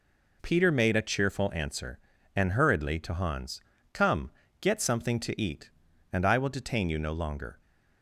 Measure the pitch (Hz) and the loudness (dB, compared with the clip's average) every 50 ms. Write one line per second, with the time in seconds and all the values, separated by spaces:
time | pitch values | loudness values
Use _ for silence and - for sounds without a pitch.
0 | _ _ _ _ _ _ _ _ - - 165 175 185 180 151 127 113 113 107 110 | _ _ _ _ _ _ _ _ -4 0 2 4 4 4 4 6 4 4 4 2
1 | 107 - - - 98 98 - - 98 101 - 85 73 69 - - - 64 62 - | 0 0 0 2 0 0 2 0 -2 -2 0 -2 -4 -4 -6 -8 -10 -10 -12 -14
2 | _ _ _ _ _ _ _ 98 95 92 95 - - 104 107 82 73 71 78 80 | _ _ _ _ _ _ _ 0 0 2 4 4 4 4 4 2 0 -2 -4 -4
3 | - - 85 87 95 82 71 65 64 - - - _ _ _ _ _ _ _ - | -4 -6 -4 -2 -2 -2 -4 -6 -8 -10 -12 -16 _ _ _ _ _ _ _ 0
4 | 202 190 127 80 69 69 _ _ _ _ _ _ - 180 - - - - 120 117 | 2 2 2 -2 -4 -8 _ _ _ _ _ _ -2 -2 -2 0 0 -2 -2 0
5 | 117 123 117 117 - - - - 107 87 71 - - - _ _ _ _ _ _ | 0 -2 -2 -2 -2 -6 -4 -2 -2 -4 -4 -6 -14 -20 _ _ _ _ _ _
6 | _ _ - 92 90 95 113 127 135 139 131 135 - - - 113 95 85 78 78 | _ _ -2 2 4 4 4 2 0 -2 -6 -8 -8 -4 -2 -2 0 0 0 -2
7 | 78 78 78 82 82 76 76 71 65 57 - _ _ _ _ _ _ _ _ _ | -2 -4 -4 -4 -4 -4 -6 -6 -8 -10 -12 _ _ _ _ _ _ _ _ _